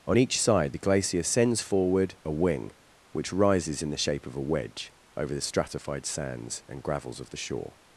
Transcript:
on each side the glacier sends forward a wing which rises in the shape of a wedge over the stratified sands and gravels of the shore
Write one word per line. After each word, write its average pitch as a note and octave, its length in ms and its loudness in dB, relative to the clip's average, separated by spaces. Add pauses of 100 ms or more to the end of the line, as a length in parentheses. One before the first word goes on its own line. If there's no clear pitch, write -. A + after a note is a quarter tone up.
on F#2 100 6
each B2 240 4
side E2 340 2
the D#2+ 60 -8
glacier F#2+ 460 2
sends A#2+ 380 2
forward F#2+ 640 2
a D#2+ 80 -4
wing D2+ 400 0 (400)
which D#2 200 -4
rises F#2 500 2
in D#2 80 -4
the C#2+ 80 -4
shape D2 280 -2
of B1+ 100 -10
a C#2 40 -4
wedge C#2 520 -4 (240)
over C#2+ 180 -4
the C#2+ 60 -4
stratified C#2+ 680 -4
sands A#1+ 640 -8
and C2+ 160 -12
gravels B1+ 360 -6
of B1+ 100 -14
the - 60 -12
shore G1+ 420 -8 (180)